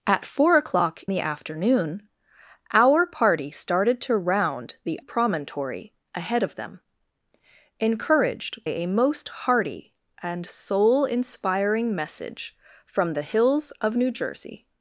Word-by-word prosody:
At - - +2
four 315 +4 +5
o'clock 180 - 0
the 195 - -1
afternoon 160 - -1 0.7
our 275 +10 +7
party 170 - +1
started 195 +10 +1
to 240 -4 +1
round 180 - -1
the 165 - -5
promontory 170 - -4 0.2
ahead 235 +7 -2
of - - -3
them, - - -11 1.0
encouraged 225 +1 0
a 170 - -3
most 250 - +1
hearty 250 -1 -2 0.3
and 175 0 -6
soul 215 +8 +3
inspiring 220 -3 0
message 155 -2 -4 0.3
from 175 -5 -2
the 145 - -3
hills 255 - +2
of 215 +1 -1
New 250 +1 +1
Jersey. 240 - -7
215 Hz, 115 wpm, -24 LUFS, 175-245 Hz, 1.0 s, our